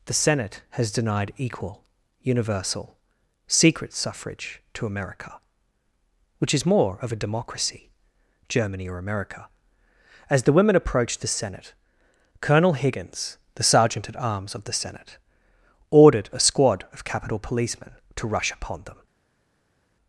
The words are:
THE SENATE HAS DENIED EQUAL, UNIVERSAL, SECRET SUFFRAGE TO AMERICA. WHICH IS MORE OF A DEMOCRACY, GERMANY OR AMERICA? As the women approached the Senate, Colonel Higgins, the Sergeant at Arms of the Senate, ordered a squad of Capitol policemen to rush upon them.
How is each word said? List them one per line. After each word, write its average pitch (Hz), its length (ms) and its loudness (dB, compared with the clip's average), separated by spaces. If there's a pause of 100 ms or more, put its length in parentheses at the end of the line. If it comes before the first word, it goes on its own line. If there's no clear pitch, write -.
THE - 80 -8
SENATE 135 580 0
HAS 113 200 -2
DENIED 104 460 -2
EQUAL, - 460 -10 (380)
UNIVERSAL, 107 760 -4 (480)
SECRET - 480 2
SUFFRAGE - 680 -10 (100)
TO - 140 -8
AMERICA. 98 520 -10 (1000)
WHICH 139 160 0
IS 135 100 -2
MORE 151 380 2
OF 120 100 -6
A 113 40 -4
DEMOCRACY, - 720 -8 (580)
GERMANY 95 400 -4
OR 90 80 -10
AMERICA? 98 520 -8 (840)
As 135 140 2
the 143 100 4
women 202 200 6
approached - 460 0
the - 80 -6
Senate, - 460 -8 (680)
Colonel 165 320 4
Higgins, 123 640 -6 (200)
the - 60 -6
Sergeant 113 460 2
at 113 80 -14
Arms 104 380 -6
of 104 100 -12
the - 80 -8
Senate, - 460 -10 (720)
ordered 147 420 8
a - 80 -10
squad 120 540 2
of - 100 -18
Capitol - 360 -6
policemen - 500 -4 (260)
to 120 120 -6
rush 101 240 -2
upon - 320 -10
them. - 160 -20 (1080)